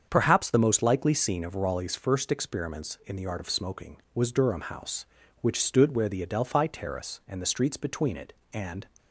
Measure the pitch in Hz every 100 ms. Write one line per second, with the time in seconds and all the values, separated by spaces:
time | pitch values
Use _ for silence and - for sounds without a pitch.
0 | _ 139 143 190 - 117 110 107 117 131
1 | 151 151 - 90 85 95 95 90 90 -
2 | - 135 - 143 - 95 82 78 76 -
3 | - 95 95 87 85 - 92 - 71 73
4 | _ 120 120 131 131 85 - 85 - -
5 | - _ _ _ 117 - - 131 151 123
6 | 107 95 85 107 123 147 156 - 78 65
7 | - - - 95 90 - 131 - 135 -
8 | 143 76 - - _ 110 92 87 - _
9 | _